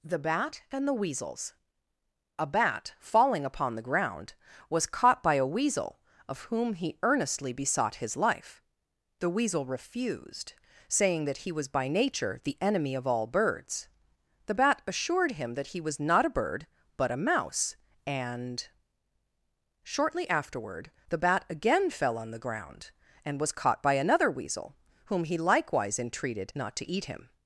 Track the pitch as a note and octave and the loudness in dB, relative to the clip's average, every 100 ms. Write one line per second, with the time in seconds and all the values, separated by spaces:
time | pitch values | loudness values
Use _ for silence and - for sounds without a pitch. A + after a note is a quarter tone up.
0 | D#3 E3+ D#3 E3 C#4+ - _ C4+ C#4 B3 | -4 -2 0 0 -2 -6 _ -2 0 0
1 | F#3 C3 D2+ B1 - _ _ _ _ _ | -2 -4 -6 -8 -12 _ _ _ _ _
2 | _ _ _ - D#3 G3 G#3+ A2 - - | _ _ _ -6 0 2 2 0 -10 -18
3 | - A3 C4+ G3 C#3 - C3+ A2+ A#2 D#3+ | 2 6 6 4 -2 -2 -2 -2 0 0
4 | D#3+ E2 G2 - - - - E3 - - | 0 -4 -12 -18 -20 -20 -2 0 0 4
5 | B3 B3+ E3+ C#3+ C3 F#3+ C#4+ - - - | 6 6 4 4 2 2 0 0 -6 -10
6 | _ _ - - - A3+ A#3+ F#3 E3+ - | _ _ -12 -12 -4 -2 0 0 -4 0
7 | A3+ C#4 D3 - C#3 B2 C#3 - A2 - | 2 2 0 -2 -4 -4 0 2 0 0
8 | A2 C3+ A3 - - - _ _ _ _ | -6 0 0 0 -8 -20 _ _ _ _
9 | _ _ F3 F#3 A#3 E3+ C3 B2+ - A#3+ | _ _ -2 0 0 0 -2 -6 -6 -6
10 | B3 C#3 - - - - _ - - - | -4 -4 -8 -14 -14 -16 _ -20 -2 2
11 | G3 E3 D3 C3+ F#3+ D#3 C#3 C#3 C3 F3 | 4 4 -2 -4 -4 -4 -2 -2 2 2
12 | C4+ - G#2 - - - G3 G3+ C#3+ C3 | 2 0 -4 -2 -6 0 2 2 0 0
13 | C3 A#2 A2 E3+ G#3+ F2 - - - _ | 0 0 2 2 2 0 -6 -10 -10 _
14 | _ _ _ _ - G#3 C#4 - - F#3 | _ _ _ _ -4 4 4 4 -2 -4
15 | - F4+ E4+ D#3+ A#2+ B2 C#3 F3+ D#3 C#3 | 0 2 0 0 -4 -4 -6 -4 -4 -2
16 | D3 F3 G3+ - F2+ E2+ - _ _ - | 4 4 4 0 -2 -4 -8 _ _ -2
17 | B2+ B2 A3 F4+ D#2+ - - - _ _ | -2 0 0 0 -2 -4 -4 -6 _ _
18 | - C#3 B2 B2 B2 B2 - _ _ _ | -6 -4 -4 -6 -6 -8 -10 _ _ _
19 | _ _ _ _ _ _ _ _ - - | _ _ _ _ _ _ _ _ -6 0
20 | D#4 F4 F4 D#3+ - C3 A2 E2+ - _ | 0 0 0 -2 -2 -10 -8 -10 -12 _
21 | - E3 F3 F#3+ - D#3 A3 E4+ F#4 - | -6 2 4 2 0 -2 2 4 2 0
22 | C3+ A2+ A2+ A2+ B2 A2 D#2 - - _ | 0 0 -8 -8 -6 -6 -8 -16 -20 _
23 | _ _ D3+ C#3+ D3+ - C#3 - C#3+ C#3 | _ _ -8 -2 -4 0 0 2 2 2
24 | D#3+ E4+ C#4+ C3 - - - - _ _ | 4 4 2 0 -6 -8 -10 -18 _ _
25 | - F#3 D#3+ E3+ E3 C4 D#4 C#3 G2+ - | -4 -2 0 0 4 4 4 0 0 -4
26 | A#2+ - C3+ G#2+ F#2+ C#3+ G#2+ - - F#3 | -4 -4 -4 -4 -6 -6 -6 -6 -6 -6
27 | - - - _ | -6 -12 -14 _